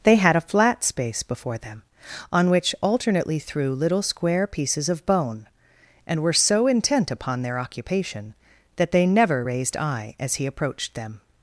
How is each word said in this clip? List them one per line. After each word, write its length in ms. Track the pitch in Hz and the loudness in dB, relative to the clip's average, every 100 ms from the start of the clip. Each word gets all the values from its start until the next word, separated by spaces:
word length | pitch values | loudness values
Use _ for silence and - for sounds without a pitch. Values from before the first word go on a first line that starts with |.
They 120 | 214 | 6
had 200 | 226 185 | 6 6
a 60 | 165 | 4
flat 420 | - 202 226 233 | 2 4 4 2
space 400 | - - 120 - | -4 -4 -6 -6
before 340 | - 123 127 113 | -8 -8 -6 -8
them, 260 | 110 107 _ _ - - - | -10 -18 _ _ -18 -16 -2
on 180 | 175 180 | 2 4
which 260 | 180 - - | 4 2 -2
alternately 580 | 190 247 - 185 - 156 | 0 0 2 0 0 -4
threw 340 | - 151 139 | -4 -4 -2
little 280 | 131 165 185 | 0 0 0
square 460 | 196 - 170 175 202 | -2 -2 0 0 -2
pieces 420 | - 139 - 147 | -4 -4 -2 -2
of 160 | 165 | -2
bone, 420 | - 190 131 110 107 _ _ _ _ _ - | 2 2 0 -6 -14 _ _ _ _ _ -6
and 140 | 160 | -2
were 120 | 165 | 0
so 340 | 160 - 208 254 | 2 2 2 4
intent 440 | 247 - 277 185 | 2 2 0 0
upon 300 | 123 - 123 | -4 -4 -4
their 180 | 123 123 | -4 -4
occupation 760 | 127 - - 190 180 107 107 - _ _ _ - | -6 -10 -4 -4 -4 -10 -14 -18 _ _ _ -4
that 140 | 170 | 2
they 140 | 180 | 4
never 400 | 180 202 220 135 | 4 4 4 2
raised 320 | 123 123 131 | -2 -4 -4
eye 400 | - 151 123 107 - | -4 -4 -4 -8 -8
as 160 | 131 | -6
he 100 | - | -4
approached 500 | 135 - 143 - - | -6 -4 -6 -4 -10
them. 260 | - 110 110 _ _ | -8 -12 -14 _ _